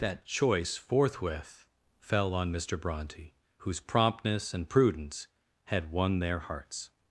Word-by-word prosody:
That - - -3
choice 85 0 +2
forthwith 95 - 0 0.3
fell 100 -3 +1
on 90 -1 0
Mister 85 +1 -3
Bronte, 80 -1 -7 0.2
whose 90 -2 -4
promptness 110 0 +2
and 85 -3 -5
prudence 80 - +3 0.4
had 80 -3 -2
won 95 +2 +2
their 85 -1 0
hearts." - - -8
90 Hz, 125 wpm, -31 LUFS, 85-105 Hz, 0.4 s, prudence